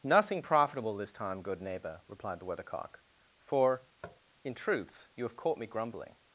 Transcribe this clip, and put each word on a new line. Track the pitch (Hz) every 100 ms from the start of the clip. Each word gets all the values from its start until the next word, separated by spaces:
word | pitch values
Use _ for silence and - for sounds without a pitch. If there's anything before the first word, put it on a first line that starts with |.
"Nothing | 135 185 208 190
profitable | - 156 143 139 110
this | 101 101
time, | - 101 95
good | 92 90
neighbour," | 95 92 87 82 -
replied | 101 107 87
the |
Weathercock; | 92 87 - - - - _ _ _ _
"for, | - 139 131 127 - _ - - _ _
in | 131
truths, | 120 - 160 85 - - -
you |
have | 120 -
caught | 165 151
me | 113
grumbling." | 113 117 98 - - _